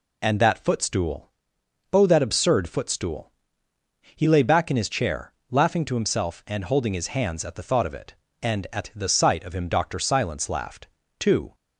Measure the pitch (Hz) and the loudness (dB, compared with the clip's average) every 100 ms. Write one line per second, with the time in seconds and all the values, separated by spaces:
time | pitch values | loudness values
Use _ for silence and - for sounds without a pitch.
0 | _ _ 110 107 113 - - - - 98 | _ _ -2 4 4 4 -2 -2 -2 0
1 | 82 69 _ _ _ _ _ _ _ 190 | -2 -4 _ _ _ _ _ _ _ 4
2 | 196 160 123 - 180 123 87 - - - | 6 6 4 0 2 2 2 -6 -6 -6
3 | 92 76 - _ _ _ _ _ _ _ | -4 -6 -12 _ _ _ _ _ _ _
4 | _ _ 156 156 120 165 160 131 98 - | _ _ 4 4 6 2 2 -2 -2 -2
5 | 113 65 - _ _ 127 160 175 156 123 | -2 -4 -8 _ _ 0 2 0 -2 -2
6 | 107 113 87 - - 104 87 143 117 92 | -2 -2 -4 -8 -8 -8 0 0 0 -4
7 | 82 135 104 80 - - - 127 85 69 | -4 -4 -4 -6 -10 -12 -2 -2 -2 -6
8 | - _ _ _ 117 104 92 107 - 101 | -14 _ _ _ -4 -4 -4 -8 -10 -8
9 | 95 - 156 87 90 90 87 95 - 87 | -2 2 2 0 -6 -6 -2 -2 -2 -6
10 | - 135 95 76 - 78 57 - - _ | -2 0 0 -4 -6 -6 -6 -14 -20 _
11 | _ _ 208 131 52 _ _ | _ _ 0 0 -2 _ _